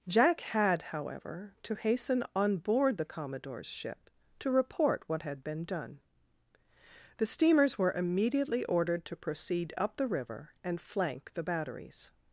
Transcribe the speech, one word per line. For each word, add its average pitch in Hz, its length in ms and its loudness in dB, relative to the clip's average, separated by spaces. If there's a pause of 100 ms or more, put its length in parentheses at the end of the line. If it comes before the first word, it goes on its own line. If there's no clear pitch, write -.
Jack 240 340 6
had, 196 400 2
however, 160 800 -8
to - 140 -4
hasten 247 480 0 (120)
on 202 220 2
board 233 400 2
the 170 100 -2
commodore's 135 640 -8
ship, - 420 -10 (300)
to 277 100 -2
report 262 580 2
what 160 160 -2
had 139 200 -6
been 156 220 -4
done. 143 340 -8 (1160)
The 226 80 2
steamers 302 520 4
were 185 140 2
immediately 220 720 0
ordered 170 400 0
to 170 120 -8
proceed 170 600 -4
up 196 200 -4
the 269 100 0
river 135 460 -6 (100)
and 175 160 -4
flank - 540 -4
the 170 100 -6
batteries. 156 680 -6 (220)